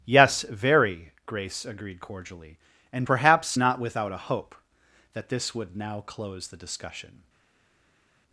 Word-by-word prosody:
"Yes, 135 +1 +7
very," 105 - +2
Grace 100 -4 -7
agreed 100 -6 -12
cordially, 90 -5 -16 0.3
and 125 0 -4
perhaps 155 +3 +5
not 125 0 +2
without 110 -4 -4
a 95 - -9
hope - - -6 0.6
that - - -10
this 125 -1 -4
would 105 -5 -9
now 105 0 -8
close 100 -4 -11
the - - -18
discussion. - - -12
105 Hz, 130 wpm, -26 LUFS, 95-125 Hz, 0.6 s, Yes